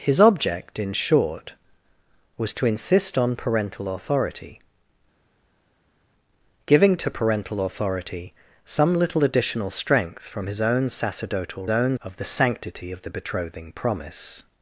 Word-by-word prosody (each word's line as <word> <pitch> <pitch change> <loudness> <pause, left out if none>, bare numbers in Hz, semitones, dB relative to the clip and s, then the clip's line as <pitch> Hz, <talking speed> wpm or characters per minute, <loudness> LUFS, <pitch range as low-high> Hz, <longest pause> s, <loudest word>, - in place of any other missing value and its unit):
His 140 -1 +2
object, 170 - +4
in 100 -2 -4
short, - - +1 0.8
was 110 -2 -2
to - - -1
insist 180 - +3
on 125 0 +1
parental 105 -5 -3
authority, 130 +9 -3 2.1
giving 185 +5 +6
to - - -2
parental 105 -3 -2
authority 95 -2 -5 0.3
some 155 +4 +4
little 170 -3 +1
additional 120 -6 +1
strength 100 - 0
from 100 -3 -8
his 100 +2 -4
own 125 +4 +1
sacerdotal 95 -4 -2
own 125 +4 +1
of 95 0 -13
the - - +1
sanctity 90 +1 +1
of 90 0 -11
the - - -10
betrothing 80 -2 -7
promise. - - -4
110 Hz, 125 wpm, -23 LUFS, 95-135 Hz, 2.1 s, giving